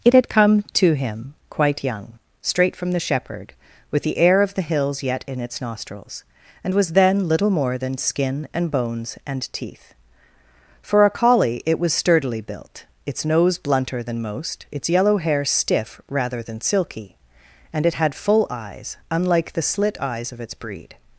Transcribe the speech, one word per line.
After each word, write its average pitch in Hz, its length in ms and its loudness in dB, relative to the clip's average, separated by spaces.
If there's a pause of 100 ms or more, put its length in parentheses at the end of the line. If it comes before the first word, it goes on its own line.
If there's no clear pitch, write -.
It 240 100 6
had 254 160 6
come 214 340 6 (100)
to 170 200 4
him 123 420 -4 (140)
quite 147 340 0
young, 110 300 -6 (280)
straight - 340 0
from 180 160 -4
the 180 80 0
shepherd, 110 540 -4 (380)
with 147 100 0
the - 160 -2
air 180 240 6
of 196 140 0
the 185 80 -2
hills 143 400 -2
yet 127 240 -2
in 131 120 -6
its 120 220 -6
nostrils, 110 640 -10 (400)
and 180 100 -2
was 185 220 0
then 190 340 4
little 160 220 2
more 131 280 0
than 131 200 -4
skin 139 560 -4
and 170 180 -2
bones 117 540 -2
and 135 260 -6
teeth. - 420 -12 (840)
For 208 240 4
a 202 60 6
collie 202 560 2
it 160 140 0
was 165 140 0
sturdily 139 460 2
built, - 460 -12 (200)
its 143 200 -6
nose 170 320 2
blunter 131 440 -2
than 117 200 -4
most, 113 500 -8
its - 160 -6
yellow 196 300 4
hair 151 260 0
stiff - 640 -2
rather 123 340 -4
than 110 200 -10
silky, 160 560 -2 (560)
and 156 120 0
it 170 100 2
had 151 200 0
full 214 340 2
eyes, 110 460 -10 (160)
unlike 170 400 2
the 165 100 -2
slit 208 380 -2
eyes 120 320 -6
of 117 80 -14
its 117 140 -10
breed. 104 420 -12 (220)